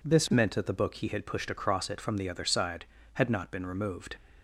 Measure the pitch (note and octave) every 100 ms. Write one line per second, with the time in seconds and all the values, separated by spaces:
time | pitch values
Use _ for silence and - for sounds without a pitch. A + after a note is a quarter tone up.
0 | D3 D#3 - B2 G#2 - - F#2+ G2+ -
1 | G#2+ G#2 - - - G2+ - F#2 - G#2
2 | - G#2 F#2 F2 E2 A2+ F2+ E2+ - -
3 | - - B2+ G#2+ F2 F#2+ F2+ F#2 G#2 F#2
4 | - - - -